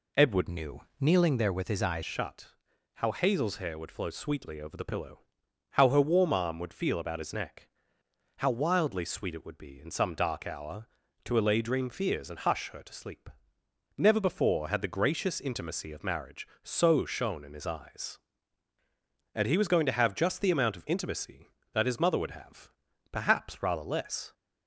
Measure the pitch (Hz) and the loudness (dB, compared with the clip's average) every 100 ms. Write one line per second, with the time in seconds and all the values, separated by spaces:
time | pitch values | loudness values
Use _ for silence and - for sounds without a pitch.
0 | _ - 147 98 87 85 78 69 - _ | _ 4 6 4 0 -4 -6 -8 -16 _
1 | 139 180 170 127 107 90 90 98 98 85 | 4 4 4 4 2 0 -2 0 0 -2
2 | - - 90 - - _ _ _ _ - | -4 -6 -6 -8 -20 _ _ _ _ -2
3 | 117 104 190 190 110 - 90 80 80 - | -2 2 0 2 0 -2 -6 -6 -10 -6
4 | 90 - - 147 - 78 76 87 90 101 | -6 -4 -4 -4 -4 -8 -8 -8 -6 -6
5 | 71 69 _ _ _ _ _ - 131 143 | -6 -14 _ _ _ _ _ 6 6 6
6 | 143 180 180 98 87 82 87 - 165 90 | 6 4 6 4 2 -2 -8 -2 -2 0
7 | 80 80 82 110 92 - - _ _ _ | -2 -4 -4 -6 -6 -10 -20 _ _ _
8 | _ _ _ _ 139 120 156 180 151 95 | _ _ _ _ -2 0 2 2 2 -2
9 | 82 - 95 80 82 82 73 69 80 - | -4 -4 -6 -6 -10 -12 -14 -12 -10 -2
10 | 98 82 87 78 87 76 76 95 113 _ | -2 0 0 0 -8 -8 -8 -10 -12 _
11 | _ _ - 117 107 110 113 131 127 - | _ _ 0 2 4 2 2 -2 -2 -2
12 | 196 80 71 85 180 - - 78 - - | -2 -2 -6 -2 -2 -2 -6 -12 -16 -12
13 | 104 85 - - _ _ _ _ _ - | -12 -12 -18 -20 _ _ _ _ _ 2
14 | 208 214 185 - 123 85 76 101 101 95 | 4 4 0 2 2 2 0 -2 -2 0
15 | 113 165 - - 135 120 85 - 80 76 | 0 2 -4 -4 -6 -6 -6 -8 -10 -6
16 | 98 82 67 - - _ - - 170 151 | -4 -4 -6 -14 -18 _ -12 2 4 4
17 | - - 113 80 73 76 87 80 - - | 2 -2 -4 -4 -8 -8 -6 -6 -10 -14
18 | - - _ _ _ _ _ _ _ _ | -14 -14 _ _ _ _ _ _ _ _
19 | _ _ _ - 104 180 202 175 143 117 | _ _ _ -2 2 2 4 4 2 2
20 | 117 104 180 - 196 160 117 92 - 117 | 2 2 -2 2 0 2 2 -2 -4 -2
21 | - 87 - 67 - _ _ 110 113 120 | -2 -6 -8 -16 -20 _ _ 0 0 2
22 | 175 101 78 73 - - - _ _ _ | 2 2 -2 -6 -16 -20 -20 _ _ _
23 | _ 110 107 - - - 95 85 76 147 | _ -4 2 0 0 -4 -2 -2 -2 -6
24 | - - - _ _ _ | -4 -10 -12 _ _ _